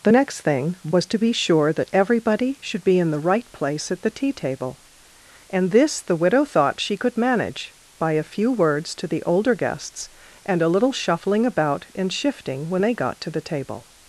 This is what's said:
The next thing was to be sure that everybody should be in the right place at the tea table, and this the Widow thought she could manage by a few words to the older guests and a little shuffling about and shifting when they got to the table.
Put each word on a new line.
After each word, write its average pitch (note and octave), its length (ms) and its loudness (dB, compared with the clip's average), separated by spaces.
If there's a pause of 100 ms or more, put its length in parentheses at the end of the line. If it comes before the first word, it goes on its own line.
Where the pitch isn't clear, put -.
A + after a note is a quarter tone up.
The G#3 80 4
next C4 320 4
thing D3+ 400 0
was E3+ 260 0
to A3+ 100 -2
be A3+ 160 2
sure D#3 400 2
that - 180 -2
everybody A3+ 680 0
should - 240 -8
be F#3 160 4
in E3+ 100 2
the D3 100 -2
right F#3 320 -2
place D3+ 400 -4
at F3+ 120 -6
the - 80 0
tea C#4 200 -4
table, C3+ 460 -6 (720)
and F#3 220 0
this C4 320 4
the F3+ 120 0
Widow F#3 300 4
thought D3 340 2
she - 180 -4
could A#3+ 200 -2
manage A3 580 -2 (220)
by D#3+ 140 0
a D#3 200 -2
few A3 200 0
words D#3+ 460 0
to F3+ 100 -8
the D#3+ 160 -4
older G#3 320 2
guests - 560 -6 (340)
and F3 160 0
a E3 80 4
little G#3+ 240 2
shuffling G3+ 540 0
about D3+ 480 -2
and F#3 180 -4
shifting D#3 560 -4
when F#3 140 0
they A3 140 2
got - 260 -4
to E3 100 -8
the D#3 120 -6
table. B2+ 440 -8 (220)